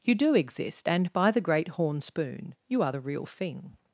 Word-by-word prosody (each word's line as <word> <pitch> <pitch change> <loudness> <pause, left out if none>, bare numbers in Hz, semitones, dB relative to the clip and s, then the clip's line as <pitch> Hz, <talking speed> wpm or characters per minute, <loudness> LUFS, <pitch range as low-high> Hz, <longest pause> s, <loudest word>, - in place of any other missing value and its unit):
You 240 0 +5
do 295 +6 +4
exist, 140 - 0
and, 175 +1 +2
by 190 +3 +5
the 235 +1 +2
great 160 +1 +1
horn 155 -4 -1
spoon, 165 +5 -6
you 255 -5 +2
are 135 - 0
the 140 +1 -5
real 140 +3 -5
thing!" 185 -1 -9
175 Hz, 215 wpm, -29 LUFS, 155-205 Hz, -, You